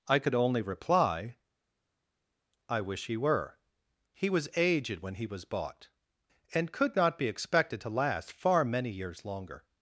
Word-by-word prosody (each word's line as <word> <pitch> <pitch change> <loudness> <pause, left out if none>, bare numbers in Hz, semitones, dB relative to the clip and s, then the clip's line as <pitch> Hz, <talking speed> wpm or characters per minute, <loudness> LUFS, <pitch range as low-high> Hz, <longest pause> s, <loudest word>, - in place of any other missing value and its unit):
I 135 - +6
could 145 -1 0
only 120 -1 +3
reply, 120 - +1 1.3
"I 115 -2 0
wish 95 -1 -5
he 115 - -3
were." 150 +5 0 0.5
He 195 - -1
was 165 -6 +1
"aged" 155 - +2
when 95 0 -8
he 115 0 -5
was 100 -4 -10
bought, - - -7 0.7
and 165 0 +1
could 275 -1 +1
not 170 -3 +4
be - - 0
expected 165 -1 +1
to 115 - -7
last 130 +6 -1
far 185 -3 +4
many 125 -1 -1
years 95 -3 -9
longer. 95 -2 -9
125 Hz, 160 wpm, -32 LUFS, 105-165 Hz, 1.3 s, I